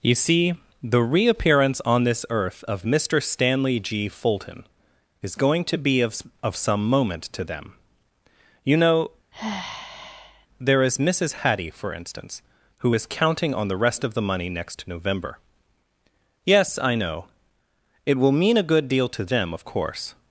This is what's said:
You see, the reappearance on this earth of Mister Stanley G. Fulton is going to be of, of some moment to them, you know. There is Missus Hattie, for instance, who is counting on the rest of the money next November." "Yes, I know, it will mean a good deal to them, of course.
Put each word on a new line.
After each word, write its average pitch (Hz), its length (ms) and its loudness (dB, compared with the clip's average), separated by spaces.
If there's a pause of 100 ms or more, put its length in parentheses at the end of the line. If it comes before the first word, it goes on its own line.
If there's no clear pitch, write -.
You 120 140 4
see, 170 400 2 (260)
the 120 220 2
reappearance 147 760 4
on 120 240 2
this 120 260 0
earth 104 360 -2
of 98 160 -4
Mister 143 380 0
Stanley 131 580 0
G. 104 300 -4
Fulton - 560 -4 (560)
is 95 140 -8
going 151 300 2
to - 120 -2
be 135 240 2
of, 117 180 -2 (220)
of 113 140 -4
some 104 340 0
moment 117 340 0 (100)
to 95 100 -8
them, 76 300 -10 (920)
you 143 140 4
know. 165 340 2 (1500)
There 131 220 4
is 127 160 0
Missus 160 480 0
Hattie, 92 240 0
for 92 220 -8
instance, - 480 -14 (380)
who 120 140 2
is 110 120 0
counting 160 480 0
on 107 140 -2
the 95 100 -2
rest 117 260 0
of 110 120 -4
the 113 60 0
money 92 280 -2
next 85 380 -8
November." 87 520 -4 (1040)
"Yes, 196 340 4
I 123 160 2
know, 85 300 -2 (800)
it 139 120 2
will 135 140 4
mean 190 260 4
a 208 60 2
good 156 240 2
deal 127 220 0
to - 160 -6
them, 92 280 0
of - 120 -10
course. - 500 -6 (160)